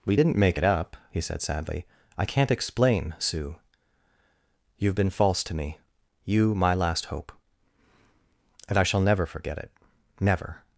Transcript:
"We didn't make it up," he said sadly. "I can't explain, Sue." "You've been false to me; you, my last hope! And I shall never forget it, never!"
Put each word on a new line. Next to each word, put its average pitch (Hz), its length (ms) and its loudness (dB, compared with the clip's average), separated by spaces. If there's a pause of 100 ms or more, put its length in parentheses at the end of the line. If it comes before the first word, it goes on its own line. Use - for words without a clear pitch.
"We 101 100 2
didn't 139 240 4
make 98 220 4
it 73 80 0
up," 90 320 0 (140)
he - 100 -4
said 80 220 -6
sadly. 78 440 -6 (320)
"I 95 80 0
can't 135 260 0
explain, 117 680 0
Sue." 76 380 -6 (1200)
"You've 101 180 0
been 98 140 2
false 95 340 2
to 87 100 -8
me; 76 240 -6 (460)
you, 110 300 2
my 90 200 2
last 85 320 -2
hope! - 260 -10 (1400)
And 98 100 0
I 95 60 4
shall 98 160 0
never 95 260 2
forget 73 320 -10
it, - 120 -14 (500)
never!" 85 440 0 (140)